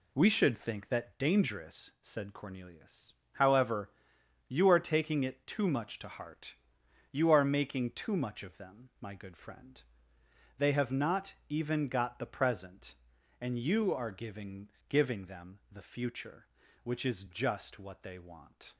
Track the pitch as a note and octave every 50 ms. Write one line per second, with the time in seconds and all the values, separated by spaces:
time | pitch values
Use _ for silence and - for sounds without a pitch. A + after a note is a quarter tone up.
0 | _ _ _ C3+ E3 G#3+ - - F#3+ C#3+ A#2 - - A2+ A2 G2+ - - B2+ A#2+
1 | - - _ _ C3+ D3+ F#3+ G#3 E3+ A#2 G#2 F#2 D#2+ D#2+ - - - - _ _
2 | - - - A2+ G2+ G2 - - - G2 F#2+ F#2 F2+ F2+ E2+ D#2+ C#2 - - -
3 | - - _ _ _ _ _ - C#3 C3+ C3+ C3 B2+ A#2 A2+ G#2 G2 - _ _
4 | _ _ _ _ _ _ _ _ _ _ C3 C#3+ F#3+ F#3+ F3+ E3 E3+ - D#3 D#3+
5 | D3+ - D#3 D3 C3 C3 - _ _ - - - G#3 F#3 D3 A#2+ G#2+ - - -
6 | - F#2+ - - F2+ E2+ D#2+ _ - - - _ _ _ _ _ _ _ _ _
7 | _ _ - C#3 D#3+ E3 D#3 D3 C#3 C#3 C#3+ C#3+ C#3+ C#3 - C3+ B2 A#2+ - -
8 | - - G#3 F3+ C3 G#2 - - G2+ F#2 - - G2 F#2 G2 A2 B2+ B2+ _ _
9 | A2+ G2+ G2+ F#2 - F#2+ F2 - - - F#2+ G2 A#2 C3 C3 - - _ _ _
10 | _ _ _ _ _ _ _ _ - _ _ - C#3+ C#3+ C#3 D3 C#3 A#2 C3 C3+
11 | C#3+ D#3+ F#3 G3 - - - _ _ _ D3 D#3 D#3 D3 D#3 D3+ D3 B2 - B2
12 | A#2+ B2 - - A#2 - - - C3+ B2+ A#2+ F#2+ F#2 F2+ F2+ - - - - _
13 | _ _ _ _ _ _ _ _ B2 B2+ B2 A#2+ A#2 D3 G3+ A3+ A3 G3 D#3 C3
14 | B2 A2 G2 - A#2 A2 F#2 G#2+ G#2 G2 G2 G2 G2+ - _ - _ _ - D3
15 | C#3+ B2 A#2 G2 F#2+ E2+ F#2+ F2 F2 F2+ F#2+ - _ _ G2 G2+ - - - B2
16 | B2 A#2+ - - - G2+ D#2+ - _ _ _ _ _ _ _ _ _ A#2+ A#2+ -
17 | - C3 A2+ F2+ G2 E2+ E2+ - B2 B2+ G#2 G2 - - - - F#2+ G2 F#2 _
18 | - F#2+ F#2 F2+ F2 F2 E2+ D#2 C#2+ - _ _ - - -